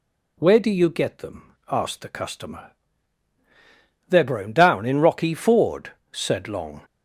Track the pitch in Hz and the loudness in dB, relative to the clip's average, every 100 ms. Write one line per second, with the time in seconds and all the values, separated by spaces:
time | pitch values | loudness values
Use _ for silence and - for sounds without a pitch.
0 | _ _ _ _ 160 220 214 190 170 165 | _ _ _ _ 4 4 2 0 0 0
1 | 135 _ 80 - _ _ - 123 - - | -6 _ -18 -18 _ _ -6 -6 -4 -10
2 | - - 95 - - - - _ _ _ | -16 -12 -12 -12 -16 -18 -20 _ _ _
3 | _ _ _ _ _ _ _ _ _ _ | _ _ _ _ _ _ _ _ _ _
4 | _ 180 131 117 98 110 175 135 120 139 | _ 2 2 -6 -4 4 4 4 -2 2
5 | 160 - 165 160 - 226 113 71 - _ | 2 2 -6 -2 2 4 2 -2 -14 _
6 | _ - - 101 98 101 78 73 _ _ | _ -12 -4 -4 -4 -10 -10 -14 _ _